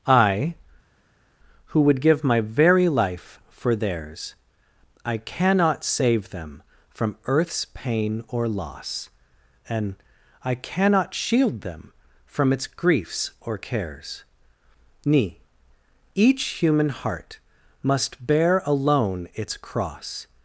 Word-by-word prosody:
I, 130 - +5 1.1
who 155 - +1
would 145 -2 +5
give 155 +1 +4
my 120 -4 +4
very 160 +12 +5
life 90 - -1
for 120 - -1
theirs, 85 -8 -5 0.7
I 120 -1 -2
cannot 175 - +1
save 115 -6 +1
them 80 -5 -11 0.3
from 110 -1 -4
earth's 160 +6 0
pain 110 -2 -3
or 120 0 -2
loss; 95 -10 -6 0.6
and 105 -4 -3 0.5
I 125 -1 0
cannot 190 +9 +1
shield 240 - +1
them 85 -6 -11 0.3
from 135 -2 +1
its 135 0 -2
griefs 160 - 0
or - - -5
cares; - - -7 0.8
ni 140 - +2 0.8
Each 260 +6 +5 0.2
human 150 -2 +4
heart 135 - -7 0.4
must 135 -1 0
bear 170 +5 +4
alone 135 -11 +1
its 110 -2 -5
cross - - -7
130 Hz, 110 wpm, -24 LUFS, 110-160 Hz, 1.1 s, I